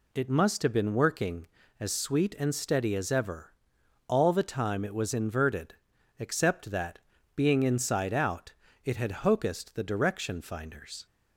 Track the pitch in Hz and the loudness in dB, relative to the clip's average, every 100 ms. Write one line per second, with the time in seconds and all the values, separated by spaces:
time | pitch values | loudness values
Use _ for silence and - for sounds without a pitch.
0 | _ - 131 135 202 - 135 113 104 107 | _ -6 2 4 4 4 2 2 2 4
1 | 156 - 95 85 87 _ _ _ 104 - | 2 2 -4 -4 -12 _ _ _ -6 -4
2 | - 139 202 - 143 139 - 139 117 98 | 0 0 0 0 -2 -2 0 0 2 -2
3 | 92 135 104 80 - _ _ _ _ _ | 0 0 -2 -10 -14 _ _ _ _ _
4 | - 127 165 180 190 139 110 101 101 104 | 0 4 4 2 -2 -2 -2 -2 -4 -2
5 | 110 120 110 120 139 92 82 - _ _ | -2 0 0 2 2 0 -10 -20 _ _
6 | _ _ - - 165 - - 98 85 - | _ _ -8 2 2 0 -4 -4 -4 -10
7 | _ _ _ - 143 139 131 123 - 101 | _ _ _ 0 2 4 4 2 2 0
8 | 95 120 131 87 - _ _ _ - 120 | 0 0 0 -2 -12 _ _ _ -6 -4
9 | 117 98 190 220 98 - - - 101 101 | -4 0 2 2 0 -4 -10 -8 -4 0
10 | 160 190 - 87 - 85 80 - - - | 0 -2 -6 -6 -8 -10 -10 -14 -16 -16
11 | - _ _ | -18 _ _